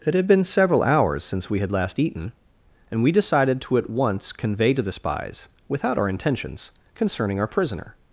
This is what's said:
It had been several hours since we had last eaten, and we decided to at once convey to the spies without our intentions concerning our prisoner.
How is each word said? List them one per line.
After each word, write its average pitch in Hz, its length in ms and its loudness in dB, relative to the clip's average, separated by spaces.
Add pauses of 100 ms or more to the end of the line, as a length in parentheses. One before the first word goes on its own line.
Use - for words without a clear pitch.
It 151 120 0
had 185 100 2
been 190 180 6
several 180 380 4
hours 107 420 2
since - 260 -4
we 104 100 0
had 95 120 -2
last 95 280 -2
eaten, 113 340 -4 (560)
and 113 140 0
we 139 80 4
decided 139 500 2
to - 160 0
at 117 120 0
once 110 440 -2
convey 110 400 0
to 131 80 0
the 95 100 -2
spies - 600 -8 (180)
without 139 300 -2
our 104 100 0
intentions 95 640 -4 (240)
concerning 104 440 -2
our 104 80 0
prisoner. 110 500 -4 (160)